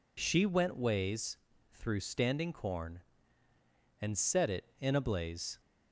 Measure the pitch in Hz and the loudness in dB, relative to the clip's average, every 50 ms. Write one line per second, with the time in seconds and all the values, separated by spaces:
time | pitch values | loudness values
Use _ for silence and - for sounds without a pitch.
0 | _ _ _ - - - - 165 202 208 175 180 175 180 - - 123 117 107 98 | _ _ _ -6 -4 2 4 4 4 4 4 2 2 2 0 0 2 2 2 2
1 | 95 95 107 113 - - - _ _ _ _ _ _ _ - - - 120 107 101 | 2 0 -2 -4 -6 -8 -10 _ _ _ _ _ _ _ -18 -6 -2 0 0 0
2 | - - - - 123 123 135 147 165 175 160 - - 101 90 85 82 82 85 87 | -2 -4 0 0 0 2 2 0 -2 -4 -6 -4 -4 -4 -2 -2 -4 -6 -10 -14
3 | - _ _ _ _ _ _ _ _ _ _ _ _ _ _ _ _ _ _ _ | -16 _ _ _ _ _ _ _ _ _ _ _ _ _ _ _ _ _ _ _
4 | 107 107 104 - - - - 185 170 123 92 - - _ _ _ 139 135 135 143 | -6 -4 -2 -2 -2 0 2 2 4 4 2 -2 -4 _ _ _ 0 2 2 2
5 | 131 123 104 87 85 82 85 85 - - - - _ _ _ _ _ _ | 2 2 0 0 0 -2 -4 -6 -8 -10 -10 -12 _ _ _ _ _ _